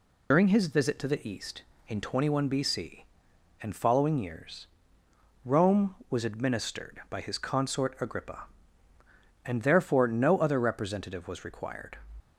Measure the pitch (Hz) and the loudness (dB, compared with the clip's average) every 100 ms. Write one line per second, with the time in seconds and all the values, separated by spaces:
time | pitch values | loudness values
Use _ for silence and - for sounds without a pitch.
0 | _ _ _ 151 196 220 175 151 143 - | _ _ _ 6 6 4 4 2 0 -2
1 | 135 143 113 95 - - _ _ - 104 | -4 -4 -4 -10 -12 -16 _ _ -8 -8
2 | - 127 151 147 143 135 139 - 85 - | -2 0 2 0 0 0 -2 -4 -8 -14
3 | - _ _ _ _ _ 110 92 117 127 | -20 _ _ _ _ _ -10 0 2 4
4 | 147 151 95 92 - - - _ _ _ | 2 0 -4 -10 -16 -18 -20 _ _ _
5 | _ _ _ _ 120 147 180 202 202 - | _ _ _ _ 0 4 6 4 2 -4
6 | - 127 113 107 131 117 - - - - | -4 -2 -2 -2 -2 -2 -4 -8 -12 -16
7 | - 98 98 98 - 131 135 - 131 - | -10 -10 -8 -8 -2 -2 0 -2 -4 -4
8 | 123 - - - - - _ _ _ _ | -6 -6 -8 -14 -16 -20 _ _ _ _
9 | _ _ _ _ - 120 123 175 - 139 | _ _ _ _ -6 -2 4 2 4 2
10 | 123 113 139 185 156 139 120 - 101 101 | 2 2 2 4 2 2 0 -2 -6 -6
11 | 92 92 85 90 87 - - - - - | -8 -10 -10 -10 -12 -12 -12 -12 -14 -18
12 | - - _ | -18 -18 _